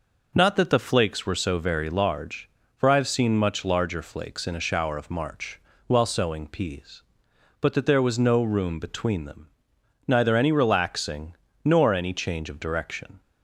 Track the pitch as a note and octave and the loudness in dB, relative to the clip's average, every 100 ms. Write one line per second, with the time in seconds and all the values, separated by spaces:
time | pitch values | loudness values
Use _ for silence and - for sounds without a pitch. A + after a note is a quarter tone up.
0 | _ _ _ D#3 F#3+ G3+ F3 C3 - B2+ | _ _ _ 2 4 2 2 2 4 2
1 | G#2 - - F2+ - F2+ F2 D#2+ D#2+ F2 | 2 -2 -6 -2 0 0 0 -2 -2 0
2 | G2+ D2+ D#2 - - _ _ _ C3 C#3 | 0 -2 -10 -14 -18 _ _ _ 4 4
3 | C3 - A#2+ A2 G#2 - F#2+ F2+ F2+ E2+ | 2 0 2 2 2 0 0 0 0 -4
4 | - E2 D#2+ - - E2+ - F2 D#2+ D2+ | -10 -12 -10 -8 -8 -6 -4 -2 -2 -6
5 | - F2 D2+ - - - _ _ _ A#2+ | -6 -6 -6 -10 -16 -16 _ _ _ 0
6 | A#2 - F2 D#2 D2+ - F2 C#2+ - - | 2 -2 -4 -4 -10 -8 -8 -8 -18 -20
7 | _ _ _ _ _ _ C#3+ - C3+ C#3 | _ _ _ _ _ _ -2 0 2 4
8 | B2+ A#2 A#2+ A#2+ A2+ G#2 F2+ E2 E2+ - | 2 2 4 4 2 0 0 -4 -8 -4
9 | A#2 F#2+ C#2+ D2 D2+ _ _ _ _ _ | -2 -2 -6 -14 -20 _ _ _ _ _
10 | - B2 A2+ A2+ C#3+ D3+ A#2 F#2+ F2 - | 0 2 4 4 2 2 2 2 0 -4
11 | - D2+ D#2 - _ _ D3 E3 C3 F#2+ | -8 -8 -12 -18 _ _ 2 4 4 2
12 | F2+ F#2 - E2 D#2 D2 D#2+ E2 - - | -2 -4 -4 -4 -6 -8 -4 -4 -6 -14
13 | - - _ _ | -14 -20 _ _